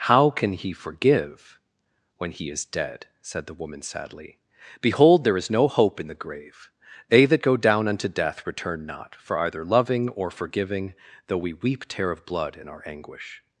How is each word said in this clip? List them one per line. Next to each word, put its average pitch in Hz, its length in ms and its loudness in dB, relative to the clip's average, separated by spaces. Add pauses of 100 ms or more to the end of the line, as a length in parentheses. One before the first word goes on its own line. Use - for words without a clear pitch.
"How 139 260 6
can 104 220 -2
he 92 200 -8
forgive 78 840 -2 (580)
when 87 140 -6
he 76 180 -8
is 73 160 -8
dead?" 69 400 -8 (160)
said 80 240 -10
the - 80 -16
woman 76 300 -12
sadly. - 560 -14 (420)
"Behold 147 420 6
there 107 140 4
is 92 140 -4
no 113 160 4
hope 113 320 2
in 78 80 -8
the 78 80 -12
grave; - 560 -14 (380)
they 127 180 8
that 151 160 2
go 131 120 4
down 107 320 2
unto 104 200 -2
death 82 400 -4
return 82 400 -8
not 73 260 -14
for - 240 -6
either 82 260 -4
loving 123 460 2
or 92 220 -6
forgiving, 95 640 -6 (320)
though 98 100 -2
we 87 160 -4
weep 123 340 -4
tear 92 220 -4
of 82 160 -8
blood 80 320 -4
in 71 100 -16
our 76 200 -14
anguish." 73 560 -16 (160)